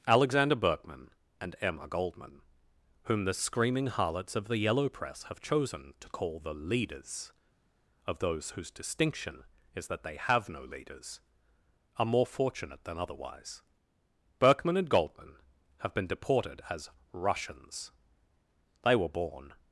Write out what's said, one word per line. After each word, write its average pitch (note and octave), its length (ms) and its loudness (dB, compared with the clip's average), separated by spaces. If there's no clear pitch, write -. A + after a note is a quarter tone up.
Alexander C#3 480 6
Berkman D#2 560 -2
and F2 220 -6
Emma D#2 260 -2
Goldman F2 540 -4
whom G#2+ 200 2
the F#2+ 80 2
screaming B2+ 540 0
harlots F#2 480 0
of G#2 120 -2
the A#2 100 0
yellow A2+ 300 4
press - 360 -8
have - 160 -12
chosen A2 600 -2
to - 100 -18
call E2 300 -4
the D#2 140 -6
"leaders" D2+ 800 -4
of E2+ 140 -4
those E2 320 0
whose E2 200 -10
distinction - 720 -4
is F2+ 140 -8
that F2 160 -6
they D2+ 120 -8
have A#2+ 340 2
no C#2+ 140 -12
leaders, C2+ 580 -14
are A2+ 80 4
more A#2+ 200 6
fortunate F2 580 -4
than E2+ 140 -6
otherwise. C2+ 640 -8
Berkman C#3 360 6
and F#3 140 0
Goldman D2+ 460 2
have - 160 -4
been F#2+ 140 0
deported G#2 600 -2
as E2 220 -6
"Russians." - 760 -4
They B2 120 6
were F2 140 2
born D2+ 440 -6